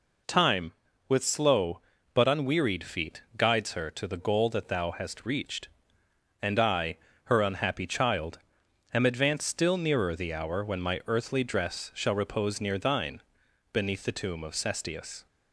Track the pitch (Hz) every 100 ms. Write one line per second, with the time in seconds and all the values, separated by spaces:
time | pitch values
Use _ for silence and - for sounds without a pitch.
0 | _ _ - 180 165 95 82 _ _ _
1 | _ 131 - - 147 120 87 85 _ _
2 | _ - 120 151 131 160 127 90 - -
3 | 80 - _ - 113 117 104 92 80 -
4 | 95 92 107 104 113 110 - 92 85 -
5 | 90 - 107 135 - - - _ _ _
6 | _ _ _ _ 101 104 110 90 82 -
7 | _ _ - 113 101 92 98 - 92 -
8 | 127 95 80 - _ _ _ _ _ 117
9 | 123 120 139 147 - - 170 185 160 139
10 | 90 82 85 80 80 90 104 92 90 90
11 | - 113 - 135 120 101 87 - - -
12 | - 101 98 110 104 101 104 98 131 139
13 | 76 65 _ _ _ _ _ 113 101 98
14 | - - 101 85 78 - 110 - - 78
15 | - - _ _ _